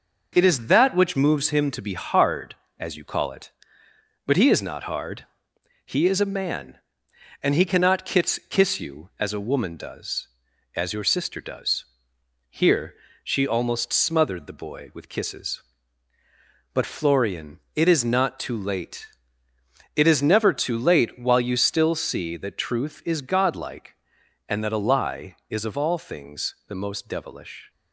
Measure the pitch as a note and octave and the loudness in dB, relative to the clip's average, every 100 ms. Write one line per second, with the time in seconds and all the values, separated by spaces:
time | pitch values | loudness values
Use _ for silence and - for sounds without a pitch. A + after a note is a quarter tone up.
0 | _ _ _ F3+ F3+ C#3 A2+ G3 C4 F3 | _ _ _ 4 4 2 4 6 6 4
1 | F3+ C3+ C#3+ D3+ - D3+ D3 B2+ G2+ F#2 | 2 4 2 2 0 0 0 -4 -6 -6
2 | - F#3 G#2+ D#2 - - _ _ E2+ D2+ | 0 4 4 2 -8 -18 _ _ -10 -10
3 | D2+ E2 C#2+ C2+ - _ _ _ _ _ | -6 -2 -2 -6 -18 _ _ _ _ _
4 | _ _ - D3 C4+ F3+ F#2 D2+ - D#2 | _ _ 0 4 6 4 0 -6 -6 -6
5 | E2 - - _ _ _ _ _ - C#3 | -6 -10 -14 _ _ _ _ _ -6 0
6 | F3+ F#3+ G3+ G3 F#3+ E2+ C2 - _ _ | 2 2 -2 -2 -4 -6 -8 -20 _ _
7 | _ _ - - C#3 C#3+ F#3 F3+ F3+ F#3 | _ _ -20 -4 0 2 2 4 4 2
8 | - F3+ - - _ - F#3+ - D2+ C#2+ | 2 0 2 -4 _ 2 2 0 -6 -10
9 | E2+ - G#2 G#2 G#2 C3+ F#2 D#2+ C#2+ C2+ | -16 -6 -4 -2 0 0 0 -4 -12 -12
10 | - - - _ _ _ _ - F2+ G#2 | -10 -10 -10 _ _ _ _ -4 -4 -2
11 | G2+ F3+ - - - - - - - _ | -2 -2 -4 -10 -10 -8 -4 -4 -6 _
12 | _ _ _ _ _ - F3+ F#2 D#2+ - | _ _ _ _ _ 0 2 2 -2 -14
13 | _ _ - C#3 C3+ A#2 A#2+ A#2+ - - | _ _ -6 -2 0 0 0 -2 -2 -2
14 | - D#3+ C#3+ F2+ D2+ D#2 D#2+ C#2+ C#2+ E2 | 0 2 2 0 -8 -10 -10 -10 -12 -14
15 | - - - - - - _ _ _ _ | -8 -6 -6 -8 -10 -12 _ _ _ _
16 | _ _ _ _ _ _ _ B2 B2 - | _ _ _ _ _ _ _ -2 -2 0
17 | D3+ C#3 A2+ F2 D2+ D#2 _ - E3 D#3+ | 2 4 2 -2 -10 -16 _ 0 4 4
18 | A#2 B2 C3 - - A#2 G2 G2 - - | 2 2 0 -2 -6 -4 -2 -4 -6 -14
19 | - _ _ _ _ _ _ _ - - | -18 _ _ _ _ _ _ _ -6 2
20 | D#3 C#3+ C#3+ G3+ G#3+ C#3+ - A2+ C3+ F3 | 4 4 4 6 4 2 -2 0 2 2
21 | A#2 - B2 B2 B2 B2 - E3 D#3+ E3 | 2 -2 2 2 2 0 0 2 0 0
22 | - A2 E2+ E2 G2 - - A#2 D3 - | -4 -4 -4 -6 -8 -8 -4 -2 -2 -6
23 | E3+ D#3+ C3 F#3 F#3+ F#2+ C#2 C2+ - _ | -6 -6 -2 0 0 -2 -8 -10 -18 _
24 | _ _ _ _ _ G#2 G#2+ G#2+ G#2 C3+ | _ _ _ _ _ -2 0 0 2 2
25 | D#2 C2+ E2 _ _ G#2+ G#2+ B2+ D3+ E3+ | 0 -6 -12 _ _ -4 -4 -2 -2 -2
26 | - D2+ C#2+ D2 - - _ F#2+ G2+ G2+ | -6 -12 -10 -8 -10 -10 _ -6 -6 -8
27 | - F2 D2+ C#2 C#2+ - - _ _ | -8 -8 -8 -16 -16 -18 -20 _ _